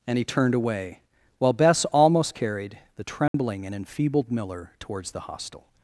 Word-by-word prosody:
And 120 0 -1
he 120 - +1
turned 125 0 +1
away, 105 -7 -3 0.4
while 130 -1 +4
Bess 160 +7 +5
almost 155 +2 +4
carried 105 -2 -6 0.2
the 105 - -11
trembling 125 -7 -3
and 100 +1 -9
enfeebled 145 +6 -2
miller 95 -6 -6
towards 95 -5 -9
the - - -10
hostel. - - -13
120 Hz, 165 wpm, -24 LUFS, 100-145 Hz, 0.4 s, Bess